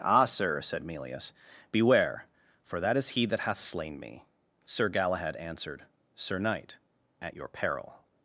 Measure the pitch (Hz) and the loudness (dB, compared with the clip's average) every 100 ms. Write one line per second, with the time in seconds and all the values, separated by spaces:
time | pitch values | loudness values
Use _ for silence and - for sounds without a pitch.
0 | - 113 127 - 92 73 - 85 80 78 | 6 6 6 4 0 -2 -4 -6 -6 -8
1 | 64 65 - _ - - - 110 113 120 | -8 -8 -10 _ -20 -20 -2 4 6 6
2 | 78 57 - _ _ _ _ 87 95 131 | 4 -2 -12 _ _ _ _ -2 2 2
3 | 131 123 117 110 113 101 - 90 78 71 | 2 2 2 0 -2 -2 -2 -2 -6 -10
4 | 55 58 _ _ _ _ - - 107 98 | -12 -16 _ _ _ _ -8 0 0 2
5 | 92 90 82 - 82 82 78 71 - _ | 0 0 -2 -6 -10 -8 -8 -10 -16 _
6 | _ - - 92 107 95 - - _ _ | _ -10 -4 0 0 -2 -8 -18 _ _
7 | _ _ 85 - 69 - 92 67 - - | _ _ -12 -10 -14 -4 -2 -2 -8 -20
8 | _ _ | _ _